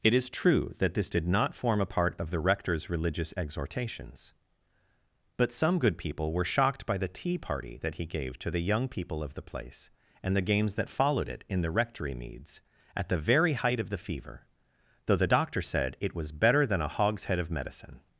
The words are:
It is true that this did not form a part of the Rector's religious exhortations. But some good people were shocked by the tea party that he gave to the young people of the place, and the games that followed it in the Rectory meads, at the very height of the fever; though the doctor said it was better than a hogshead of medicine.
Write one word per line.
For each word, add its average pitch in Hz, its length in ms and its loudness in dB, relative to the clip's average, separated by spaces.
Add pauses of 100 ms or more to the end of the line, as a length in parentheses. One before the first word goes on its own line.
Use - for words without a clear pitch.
It 110 120 6
is 127 160 2
true 107 480 2
that 90 160 2
this - 160 0
did 85 180 0
not 101 280 2
form 110 260 0
a 98 40 4
part 87 360 0
of 80 100 -4
the 87 80 0
Rector's 87 500 0
religious 82 460 0
exhortations. 73 960 -6 (1040)
But 120 160 4
some 170 280 4
good 117 200 4
people 78 360 -2
were 90 100 2
shocked - 420 0
by 98 120 0
the 92 100 0
tea 175 300 -4
party 60 440 -6
that 80 140 -4
he 85 100 -4
gave 67 340 -4
to - 120 -4
the 85 80 0
young 107 280 0
people 80 360 -4
of 76 100 -6
the - 80 -10
place, - 480 -10 (320)
and 95 140 0
the 98 60 4
games 104 340 2
that 101 140 -2
followed 135 380 0
it 60 200 -8
in 92 140 0
the 82 100 0
Rectory 82 420 -2
meads, 60 480 -10 (340)
at 90 120 -4
the 90 100 2
very 135 360 4
height 120 260 0
of 101 100 -4
the 98 80 -4
fever; - 480 -8 (600)
though 104 80 6
the 90 100 4
doctor 123 380 2
said 67 400 0
it 98 120 -4
was 78 160 -4
better 120 360 4
than 98 160 0
a 73 100 -2
hogshead 104 480 0
of 82 100 -4
medicine. 67 520 -6 (180)